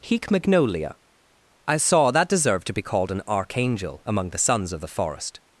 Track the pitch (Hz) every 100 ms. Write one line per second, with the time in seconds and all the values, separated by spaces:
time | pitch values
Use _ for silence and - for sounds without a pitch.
0 | - 233 - 196 196 185 127 85 76 -
1 | _ _ _ _ _ _ - 151 - 170
2 | 131 143 175 190 135 95 - 101 - 101
3 | 92 95 - 101 95 127 123 113 87 67
4 | - 101 92 - - 117 90 85 85 -
5 | 85 69 - - _ _